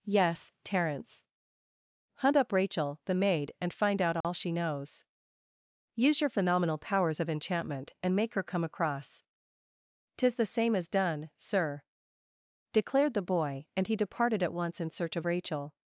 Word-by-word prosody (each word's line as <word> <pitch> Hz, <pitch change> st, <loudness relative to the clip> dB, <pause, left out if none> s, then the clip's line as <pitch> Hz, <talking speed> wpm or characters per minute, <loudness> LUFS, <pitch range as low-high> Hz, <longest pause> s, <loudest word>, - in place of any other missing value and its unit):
"Yes, 190 Hz, -5 st, +2 dB
Terence. 175 Hz, -, -2 dB, 0.9 s
Hunt 275 Hz, +2 st, +3 dB
up 265 Hz, -6 st, +4 dB
Rachel, 155 Hz, -7 st, 0 dB
the 185 Hz, -, 0 dB
maid, 185 Hz, -6 st, +2 dB
and 175 Hz, 0 st, -2 dB
find 205 Hz, -2 st, +2 dB
out 170 Hz, -1 st, +2 dB
all 170 Hz, +1 st, -2 dB
she 175 Hz, 0 st, -1 dB
knows. 155 Hz, -4 st, -3 dB, 0.9 s
Use 285 Hz, +6 st, +5 dB
your 290 Hz, -, +3 dB
phenomenal 180 Hz, -6 st, +2 dB
powers 175 Hz, -2 st, +1 dB
of 170 Hz, 0 st, -1 dB
enchantment 150 Hz, -3 st, -3 dB
and 185 Hz, 0 st, +1 dB
make 220 Hz, +4 st, +1 dB
her 195 Hz, -, 0 dB
come 175 Hz, -2 st, -2 dB
across." 155 Hz, -3 st, -3 dB, 1.0 s
"'Tis 250 Hz, -2 st, +3 dB
the 230 Hz, -, +2 dB
same 230 Hz, +2 st, +1 dB
as 180 Hz, -3 st, -1 dB
done, 165 Hz, -5 st, 0 dB
sir!" 155 Hz, -8 st, -1 dB, 0.9 s
declared 270 Hz, +6 st, +3 dB
the 205 Hz, -, +1 dB
boy, 155 Hz, -6 st, -2 dB
and 190 Hz, 0 st, +1 dB
he 220 Hz, -, +1 dB
departed 215 Hz, 0 st, +1 dB
at 175 Hz, -, 0 dB
once 170 Hz, -1 st, -3 dB
in 165 Hz, -2 st, -4 dB
search 170 Hz, 0 st, -3 dB
of 170 Hz, +1 st, -3 dB
Rachel. 165 Hz, -4 st, -2 dB
180 Hz, 160 wpm, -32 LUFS, 160-205 Hz, 1.0 s, Use